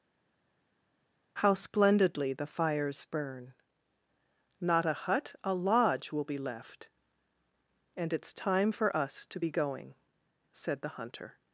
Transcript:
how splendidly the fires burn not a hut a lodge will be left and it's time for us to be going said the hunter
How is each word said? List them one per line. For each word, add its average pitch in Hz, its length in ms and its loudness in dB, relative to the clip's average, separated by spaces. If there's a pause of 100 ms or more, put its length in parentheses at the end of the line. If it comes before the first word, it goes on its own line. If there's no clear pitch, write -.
(1400)
how 202 120 6
splendidly 190 800 4
the 143 140 -4
fires 151 640 -2
burn 131 440 -6 (1040)
not 170 240 4
a 156 80 2
hut - 500 -2
a 190 100 0
lodge 185 600 2
will 147 120 0
be 143 140 -4
left 120 500 -8 (1080)
and 170 160 -2
it's - 200 -4
time 196 380 2
for 208 240 -2
us 147 320 -4
to - 140 -10
be 165 120 -2
going 139 440 -4 (580)
said 143 300 -6
the 147 60 -6
hunter - 520 -10 (140)